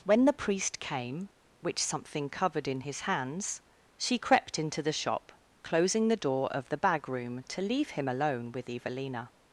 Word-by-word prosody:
When 210 Hz, +6 st, +7 dB
the 290 Hz, -, +8 dB
priest 200 Hz, -5 st, 0 dB
came, 135 Hz, +11 st, -5 dB, 0.3 s
which -, -, -3 dB
something 145 Hz, -3 st, -1 dB
covered 160 Hz, -3 st, 0 dB
in 130 Hz, -1 st, -2 dB
his 140 Hz, +1 st, -6 dB
hands, 185 Hz, +1 st, -1 dB, 0.4 s
she 250 Hz, -, +2 dB
crept 260 Hz, -2 st, +4 dB
into 155 Hz, 0 st, -2 dB
the 155 Hz, 0 st, 0 dB
shop, -, -, -2 dB, 0.3 s
closing 185 Hz, +7 st, +4 dB
the 225 Hz, -, +6 dB
door 135 Hz, -, 0 dB
of 135 Hz, -1 st, -4 dB
the 150 Hz, -, -1 dB
bag 160 Hz, -5 st, +2 dB
room 125 Hz, 0 st, -5 dB
to 185 Hz, -, -4 dB
leave 250 Hz, +10 st, 0 dB
him 145 Hz, -2 st, -3 dB
alone 125 Hz, -3 st, 0 dB
with 125 Hz, -1 st, -7 dB
Evelina. 125 Hz, 0 st, -6 dB
150 Hz, 175 wpm, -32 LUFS, 130-195 Hz, 0.4 s, the